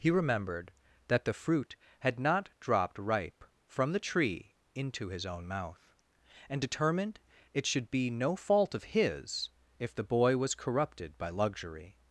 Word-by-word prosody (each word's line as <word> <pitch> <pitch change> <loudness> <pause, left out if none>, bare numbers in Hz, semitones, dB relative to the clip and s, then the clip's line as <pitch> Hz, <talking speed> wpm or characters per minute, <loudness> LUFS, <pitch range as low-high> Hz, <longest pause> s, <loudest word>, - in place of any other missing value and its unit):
He 160 - +5
remembered 110 - +1 0.4
that 120 0 +4
the - - +1
fruit 160 -5 0 0.2
had 130 -2 +1
not 165 +9 +3
dropped 90 - +2
ripe 105 -3 -2 0.2
from 130 +3 +1
the 200 - +1
tree 155 - 0 0.2
into 130 -7 -5
his 95 0 -5
own 85 -1 -7
mouth, 90 -2 -8 0.6
and 140 +1 -3
determined 165 - +1 0.3
it 140 - 0
should 125 -6 +1
be 130 -2 +2
no 125 +9 0
fault 205 -1 +4
of - - -8
his 220 - +1 0.3
if 120 - -5
the 110 - -2
boy 120 +4 +5
was 135 +1 +1
corrupted 125 - -2
by 85 0 -5
luxury. 90 -2 -3
125 Hz, 160 wpm, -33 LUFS, 95-150 Hz, 0.6 s, He